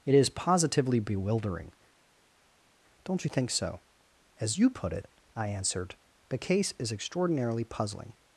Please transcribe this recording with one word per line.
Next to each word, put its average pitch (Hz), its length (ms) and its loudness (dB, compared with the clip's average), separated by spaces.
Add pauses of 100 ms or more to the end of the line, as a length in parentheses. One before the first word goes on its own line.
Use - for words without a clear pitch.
It 139 100 6
is 139 140 8
positively 147 680 2
bewildering. 101 720 -2 (1300)
Don't 185 240 -4
you 151 40 -2
think 127 220 0
so?" 85 300 -4 (580)
"As 110 200 -4
you 247 100 6
put 95 240 -4
it," 95 160 -8 (260)
I 110 120 -4
answered, 95 480 -6 (340)
"the 127 100 -4
case 190 400 0
is 113 140 -4
extraordinarily 120 720 -2
puzzling." 107 500 -6 (220)